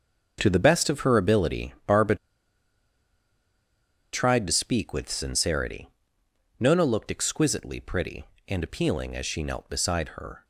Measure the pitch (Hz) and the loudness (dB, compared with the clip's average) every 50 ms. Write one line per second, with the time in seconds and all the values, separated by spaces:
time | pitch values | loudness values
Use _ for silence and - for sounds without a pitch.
0 | _ _ _ _ _ _ _ - - 107 87 90 95 143 170 - - - 147 - | _ _ _ _ _ _ _ 0 2 2 4 6 6 6 4 4 0 -2 -2 -2
1 | - 135 123 110 90 95 110 107 85 71 64 58 60 64 - _ _ - 104 107 | 2 4 4 4 4 4 4 4 4 0 -2 -4 -6 -10 -12 _ _ 4 4 4
2 | 110 104 104 - _ _ _ _ _ _ _ _ _ _ _ _ _ _ _ _ | 4 4 0 -2 _ _ _ _ _ _ _ _ _ _ _ _ _ _ _ _
3 | _ _ _ _ _ _ _ _ _ _ _ _ _ _ _ _ _ _ _ _ | _ _ _ _ _ _ _ _ _ _ _ _ _ _ _ _ _ _ _ _
4 | _ _ - - - 127 123 123 104 82 - - - _ - - 82 - - 71 | _ _ -6 0 2 2 2 2 2 0 -2 -2 0 _ -2 -2 -2 -2 -6 -6
5 | 65 - - - 69 65 64 - - 90 78 69 64 57 - - - _ _ _ | -6 -6 -8 -8 -6 -4 -2 -2 0 0 0 -2 -2 -6 -8 -12 -16 _ _ _
6 | _ _ _ _ _ _ _ _ _ _ _ _ 110 131 170 180 170 135 113 98 | _ _ _ _ _ _ _ _ _ _ _ _ 4 4 4 4 4 2 0 -2
7 | - - 90 - - - - - 156 143 - - - - 67 62 - - - 92 | -2 -6 -6 -4 -4 -6 0 0 0 0 0 -4 -6 -8 -12 -10 -10 -4 -4 -4
8 | 73 - - - - - _ _ _ - 98 87 78 - - - 170 156 95 73 | -4 -4 -8 -12 -16 -16 _ _ _ -6 -4 -4 -4 -6 -4 -2 0 0 0 -2
9 | 64 64 62 64 64 - - 82 76 69 64 - _ _ - - - - 87 85 | -4 -6 -8 -8 -6 -6 -6 -4 -4 -4 -6 -8 _ _ -6 -4 -2 -2 -2 -2
10 | 78 - - - - - - - _ | -4 -6 -10 -14 -14 -14 -16 -16 _